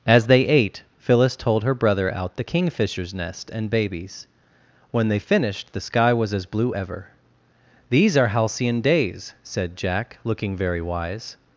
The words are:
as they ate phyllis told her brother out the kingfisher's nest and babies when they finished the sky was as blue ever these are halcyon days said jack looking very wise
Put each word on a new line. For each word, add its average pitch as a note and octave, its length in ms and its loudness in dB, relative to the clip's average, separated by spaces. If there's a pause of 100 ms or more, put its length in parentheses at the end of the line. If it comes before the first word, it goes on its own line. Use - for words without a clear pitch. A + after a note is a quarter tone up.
as A2+ 200 6
they B2+ 200 6
ate B2+ 360 0 (140)
phyllis B2 380 2
told A2 280 0
her C3 100 0
brother G2+ 400 0
out F#2 240 -6
the B2 60 -6
kingfisher's G#2+ 720 -2
nest F2 360 -10
and A2 200 -6
babies G2 580 -4 (640)
when A2+ 160 0
they G#2 120 2
finished B2+ 520 -2
the G2+ 80 -6
sky A#2+ 340 2
was A2 200 0
as F#2 120 -4
blue A2+ 300 -2
ever F#2 340 -8 (800)
these D#3+ 280 4
are B2 100 4
halcyon A#2 540 0
days A2+ 600 0
said F2+ 340 -6
jack G#2 480 -4
looking G#2+ 340 -4
very F2+ 240 -2
wise F2 560 -6 (180)